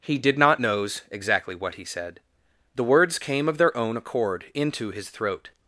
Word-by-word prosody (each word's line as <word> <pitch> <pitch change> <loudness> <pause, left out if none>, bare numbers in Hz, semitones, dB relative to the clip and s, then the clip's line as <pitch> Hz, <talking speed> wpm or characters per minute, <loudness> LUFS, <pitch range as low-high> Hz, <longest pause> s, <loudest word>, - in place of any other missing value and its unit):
He 150 -3 -2
did 140 +1 +2
not 145 -1 +6
knows 105 -3 -1
exactly - - -1
what - - -7
he - - -15
said. 85 0 -9 0.6
The 125 - -1
words 165 +7 +5
came 145 +2 -1
of 160 0 -1
their 170 -6 +4
own 115 0 -2
accord 115 -6 -3
into 145 -7 -3
his 100 -1 -10
throat. - - -5
125 Hz, 190 wpm, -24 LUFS, 105-145 Hz, 0.6 s, not